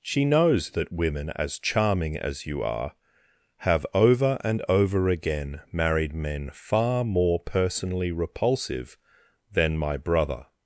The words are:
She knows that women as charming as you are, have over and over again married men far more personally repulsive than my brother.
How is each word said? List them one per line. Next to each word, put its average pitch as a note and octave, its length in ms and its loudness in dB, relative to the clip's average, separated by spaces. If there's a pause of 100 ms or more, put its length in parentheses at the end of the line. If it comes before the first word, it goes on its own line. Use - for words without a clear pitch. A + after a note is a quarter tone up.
She - 240 0
knows D3 460 4
that - 200 -4
women D#2+ 440 -2
as D2 240 -4
charming F#2 580 0
as - 280 -6
you C#2 180 -4
are, A1+ 300 -4 (640)
have E2 360 2
over B2 500 4
and A2 240 -2
over F#2+ 420 2
again D2+ 520 -4 (100)
married D#2+ 420 0
men D2 380 -4
far A#2+ 520 0
more F2+ 360 2
personally F#2 720 -2
repulsive E2+ 880 -4 (540)
than D#2+ 260 2
my D2 200 -2
brother. D2+ 500 0 (180)